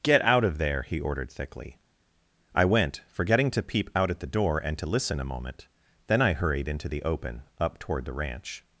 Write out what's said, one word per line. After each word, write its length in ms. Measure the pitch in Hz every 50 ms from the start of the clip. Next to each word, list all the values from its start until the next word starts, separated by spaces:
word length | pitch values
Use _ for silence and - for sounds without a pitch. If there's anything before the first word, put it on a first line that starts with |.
| -
"Get 180 | 147 147 131 -
out 200 | 113 123 123 113
of 140 | 98 80
there," 240 | 73 78 73 71 67
he 180 | 65 - - 78
ordered 320 | 78 76 71 67 65 -
thickly. 460 | - - 71 - - 62 - - - _ _ _ _ _ _ _ _ _ _ _ _ _ _ _ -
I 100 | - 92
went, 360 | 92 107 113 95 69 - - _ _
forgetting 420 | _ - 90 87 110 120 139 135
to 120 | - 113 -
peep 260 | - - 110 95 - _
out 160 | 95 95 92
at 80 | 85 -
the 80 | -
door 300 | 71 104 107 104 85 76 78
and 180 | - 76 78 -
to 60 | -
listen 340 | 78 95 127 - - 82 71
a 60 | 65
moment, 420 | 67 65 62 62 65 - - - _ _ _ _ _ _ _ _
then 140 | - 110 120
I 120 | 135 107 80
hurried 340 | - 87 80 71 69 69
into 220 | 73 73 71 - 71
the 140 | 73 71 -
open, 400 | 80 80 67 - 64 58 62 67 _ _ -
up 200 | 82 82 - -
toward 260 | - - 82 67 60
the 80 | - 64
ranch. 520 | 71 76 67 62 - - - - - _ _ _ _